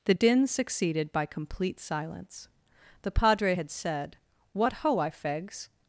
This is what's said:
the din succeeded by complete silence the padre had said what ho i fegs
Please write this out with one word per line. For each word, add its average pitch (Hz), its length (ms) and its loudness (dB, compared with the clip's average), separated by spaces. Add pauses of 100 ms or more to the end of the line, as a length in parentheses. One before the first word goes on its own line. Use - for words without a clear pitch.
the 202 80 4
din 240 360 6
succeeded 160 640 -2
by 151 140 -2
complete 156 540 -6
silence - 680 -10 (560)
the 196 80 -4
padre 214 440 4
had 175 200 -2
said 151 460 -6 (360)
what 233 200 0
ho 285 260 0
i 151 100 0
fegs 160 600 -6 (200)